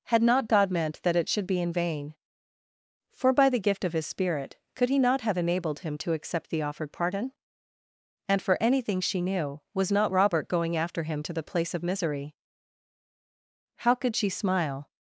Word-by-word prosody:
Had 230 -1 +3
not 240 0 +4
God 200 -3 +5
meant 160 -3 -2
that 175 -1 +2
it 170 -2 +1
should 205 -4 0
be 185 -2 0
in 175 0 -1
vain? 160 -4 -3 1.0
For 260 0 +2
by 270 +1 +6
the 250 -2 +1
gift 200 -1 0
of 180 -2 -1
his 160 -1 -1
Spirit 160 -6 -3 0.2
could 245 0 +2
he 275 0 +3
not 255 +1 +3
have 215 -5 -1
enabled 170 -3 -1
him 155 -4 -5
to 165 - -1
accept 160 +1 -4
the 160 -2 -1
offered 150 0 -5
pardon? 200 +9 -2 1.0
And 195 -1 +2
for 185 +1 +1
anything 225 -6 +2
she 185 0 0
knew, 160 -6 -2
was 195 0 0
not 205 0 +3
Robert 185 -4 +3
going 170 -1 0
after 165 0 -2
him 155 -1 -4
to 170 - -5
the 165 -1 -3
place 170 +2 -3
of 175 - -3
misery? 155 -6 -3 1.4
How 245 +1 +4
could 245 -2 -2
she 205 - +2
smile? 170 -8 -1
180 Hz, 190 wpm, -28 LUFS, 160-205 Hz, 1.4 s, by